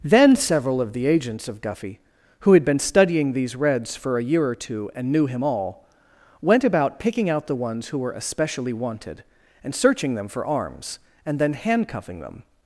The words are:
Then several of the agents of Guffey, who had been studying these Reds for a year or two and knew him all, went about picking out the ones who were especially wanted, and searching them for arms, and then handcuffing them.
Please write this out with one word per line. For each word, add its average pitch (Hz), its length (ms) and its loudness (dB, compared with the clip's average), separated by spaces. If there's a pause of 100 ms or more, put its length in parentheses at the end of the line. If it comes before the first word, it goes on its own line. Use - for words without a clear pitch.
Then 254 320 8
several 135 460 0
of 107 120 -4
the 123 120 -4
agents 131 420 0
of 110 140 -12
Guffey, 104 380 -10 (400)
who 196 140 6
had 165 120 8
been 143 140 2
studying 165 540 2
these 127 220 -2
Reds 131 400 -2
for 131 220 -2
a 120 60 -2
year 151 220 2
or 120 100 -2
two 107 400 -8
and 127 160 -4
knew 151 160 2
him 123 160 -4
all, 104 440 -4 (540)
went 220 220 4
about 170 360 0
picking 220 300 -2
out 151 160 -2
the 143 100 -4
ones 113 340 -6
who 143 100 -6
were 123 120 -4
especially 127 640 -6
wanted, 110 500 -8 (400)
and 143 120 -8
searching 160 400 2
them 104 120 -6
for 117 180 -8
arms, 92 520 -6 (260)
and 147 140 -4
then 147 160 0
handcuffing 143 680 -4
them. 57 240 -14 (220)